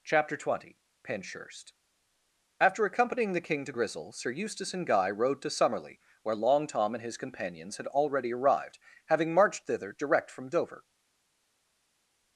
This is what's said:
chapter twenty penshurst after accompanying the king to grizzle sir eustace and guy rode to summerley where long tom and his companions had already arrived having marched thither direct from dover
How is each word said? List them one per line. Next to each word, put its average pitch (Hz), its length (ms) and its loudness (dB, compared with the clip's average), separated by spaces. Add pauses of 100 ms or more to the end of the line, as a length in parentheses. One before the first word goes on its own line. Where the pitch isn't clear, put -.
chapter 151 320 2
twenty - 440 -4 (240)
penshurst - 680 -12 (840)
after 190 260 6
accompanying 233 480 0
the 170 140 -2
king 143 180 -2
to 143 60 -8
grizzle 110 440 -4
sir - 180 -6
eustace 190 420 -8
and 180 140 -6
guy 98 240 4
rode 127 320 0
to 151 80 -4
summerley 87 480 0 (240)
where 110 140 -2
long 143 320 2
tom 110 260 0
and 113 80 -8
his 117 140 -8
companions 98 640 -10
had 117 100 -10
already 135 440 0
arrived 120 460 2 (280)
having 160 280 2
marched 196 320 4
thither 104 260 -4
direct 143 380 0
from 131 180 -12
dover 147 360 -4 (1500)